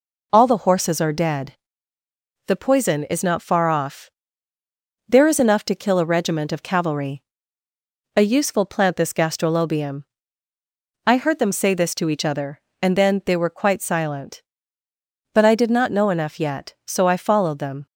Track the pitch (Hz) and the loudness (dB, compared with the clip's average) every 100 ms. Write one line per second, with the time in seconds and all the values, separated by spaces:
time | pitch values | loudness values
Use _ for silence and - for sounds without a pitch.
0 | _ _ _ 208 247 220 185 185 - 160 | _ _ _ 4 4 2 2 0 0 -2
1 | 156 151 165 143 135 _ _ _ _ _ | -2 -2 -2 -4 -8 _ _ _ _ _
2 | _ _ _ _ - 190 - 269 220 147 | _ _ _ _ -4 -4 2 0 2 -4
3 | 147 170 185 170 - 170 165 156 139 - | -4 -4 -2 -4 -2 0 0 -2 -4 -12
4 | - _ _ _ _ _ _ _ _ _ | -20 _ _ _ _ _ _ _ _ _
5 | _ 247 311 302 226 208 - 196 208 185 | _ 4 6 4 2 2 -2 -4 0 0
6 | 160 170 175 160 151 156 - 185 170 147 | 2 0 0 -4 -4 -8 -2 -2 -2 -4
7 | 139 139 _ _ _ _ _ _ _ _ | -6 -10 _ _ _ _ _ _ _ _
8 | _ - 208 262 294 226 190 - 190 170 | _ 0 2 2 0 -2 -4 0 0 0
9 | 165 - 160 - 165 165 165 156 143 139 | -4 0 -2 -2 -2 0 -2 -2 -4 -10
10 | - _ _ _ _ _ _ _ _ _ | -16 _ _ _ _ _ _ _ _ _
11 | - 254 302 311 208 - 196 185 170 - | 0 0 0 0 -2 0 -2 0 -2 -2
12 | 160 151 160 143 143 139 _ _ 190 185 | -4 -2 -4 -4 -8 -12 _ _ 0 2
13 | 196 196 - 175 170 - 208 185 - 170 | 2 0 -2 0 -2 -2 -2 -2 -2 -2
14 | 156 143 135 - _ _ _ _ _ _ | -2 -6 -12 -20 _ _ _ _ _ _
15 | _ _ _ 220 214 226 233 233 247 196 | _ _ _ 2 4 4 2 0 0 0
16 | 208 170 151 - 151 135 - _ - - | 0 0 -4 -4 -6 -6 -12 _ -8 0
17 | 180 180 - 214 175 143 143 139 143 | 0 0 0 0 0 -4 -8 -10 -14